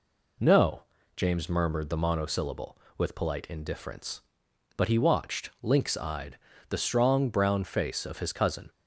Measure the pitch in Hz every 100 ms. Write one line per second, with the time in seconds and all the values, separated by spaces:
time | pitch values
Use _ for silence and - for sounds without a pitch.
0 | _ _ _ _ 151 190 87 - _ _
1 | _ - 90 87 82 87 85 78 78 80
2 | 85 82 76 - 71 71 - - - -
3 | 87 - 82 78 - 82 78 76 - 50
4 | - - _ _ _ _ _ - 95 113
5 | 151 107 - - - _ 104 139 - -
6 | 78 76 71 - _ - _ 95 - 120
7 | 123 135 135 104 98 101 92 101 73 -
8 | - - - - 98 - 52 _